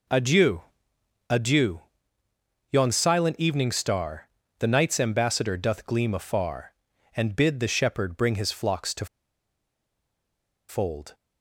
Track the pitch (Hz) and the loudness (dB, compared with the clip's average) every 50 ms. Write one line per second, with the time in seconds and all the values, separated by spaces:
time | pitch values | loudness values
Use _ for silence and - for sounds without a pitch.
0 | _ _ 131 131 127 123 151 196 185 131 92 80 - _ _ _ _ _ _ _ | _ _ 0 0 2 4 4 6 4 4 2 -2 -10 _ _ _ _ _ _ _
1 | _ _ _ _ _ _ 120 120 113 117 143 151 131 101 85 80 _ _ _ _ | _ _ _ _ _ _ 0 0 2 2 2 2 2 2 -2 -8 _ _ _ _
2 | _ _ _ _ _ _ _ _ _ _ _ _ _ _ - 139 131 123 110 - | _ _ _ _ _ _ _ _ _ _ _ _ _ _ 2 2 2 2 2 2
3 | - 170 170 175 170 165 151 - 165 165 143 143 131 123 110 - - - 101 92 | 2 2 2 2 2 0 0 0 -2 0 2 2 0 0 -2 -2 -2 -2 -2 -2
4 | 85 76 78 80 - _ _ _ _ _ _ _ - 113 117 135 165 160 - - | -2 -6 -8 -12 -16 _ _ _ _ _ _ _ 0 2 4 2 2 2 0 -2
5 | 127 113 107 117 117 120 - - 117 107 95 90 92 117 104 - - - 120 117 | 0 0 2 0 0 0 0 -2 -2 -2 -4 -2 -2 -2 -2 -2 -4 -4 -2 0
6 | 120 113 101 90 - - - 104 90 82 71 64 - - _ _ _ _ _ _ | 0 0 -2 -4 -4 -4 -2 -2 -2 -2 -6 -8 -14 -18 _ _ _ _ _ _
7 | _ _ _ - 113 110 98 - 143 160 147 127 120 110 - - 135 120 - - | _ _ _ -2 -2 -2 2 2 2 2 2 0 -2 -2 0 0 0 0 0 -2
8 | 101 92 82 - 117 120 113 101 104 - - - - 104 95 87 - - - - | -4 -4 -2 0 0 0 2 0 -2 -4 -4 -2 -2 -2 -2 -2 -4 -8 -6 -6
9 | - - _ _ _ _ _ _ _ _ _ _ _ _ _ _ _ _ _ _ | -8 -10 _ _ _ _ _ _ _ _ _ _ _ _ _ _ _ _ _ _
10 | _ _ _ _ _ _ _ _ _ _ _ _ _ - - - 101 85 78 73 | _ _ _ _ _ _ _ _ _ _ _ _ _ -8 -4 -2 -2 -2 -4 -8
11 | 73 - - _ _ _ _ _ | -12 -16 -20 _ _ _ _ _